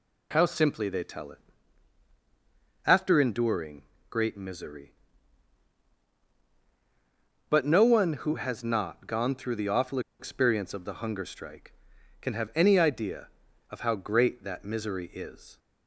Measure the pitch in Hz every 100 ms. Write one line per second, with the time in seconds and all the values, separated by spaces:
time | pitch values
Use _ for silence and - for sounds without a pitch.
0 | _ _ _ 156 170 - 156 - 104 92
1 | 87 85 73 73 _ _ _ _ _ _
2 | _ _ _ _ _ _ _ _ - 185
3 | - 160 131 110 117 95 78 73 _ _
4 | _ 117 110 101 95 87 82 73 71 _
5 | _ _ _ _ _ _ _ _ _ _
6 | _ _ _ _ _ _ _ _ _ _
7 | _ _ _ _ _ 151 127 175 240 226
8 | 180 143 151 123 131 117 117 117 90 -
9 | 101 113 123 131 127 107 101 107 131 135
10 | - _ - - 127 107 92 101 90 92
11 | 113 98 87 - 78 78 - - - -
12 | - - - 110 110 156 196 190 160 120
13 | 104 78 - _ _ _ _ - 117 107
14 | 90 110 123 - 101 90 101 110 107 95
15 | 87 92 85 - - - _ _